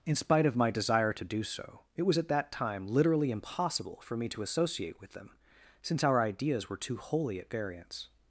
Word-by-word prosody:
In 155 - +1
spite 155 +2 +5
of 135 - 0
my 120 -2 +4
desire 110 0 +3
to - - -9
do 110 0 -3
so, - - -8
it 170 - -1
was 180 -2 +4
at 165 0 0
that 145 -1 0
time 100 -3 -4
literally 150 +4 +4
impossible 105 -5 -3
for 115 - -7
me 115 0 -2
to 110 - -6
associate 165 - -1
with - - -19
them, - - -17 0.5
since 160 -4 -1
our 135 -4 +6
ideas 110 0 -1
were 100 - -6
too 125 -3 -5
wholly 150 -11 -2
at - - -15
variance. 95 - -7
120 Hz, 210 wpm, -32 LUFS, 105-150 Hz, 0.5 s, our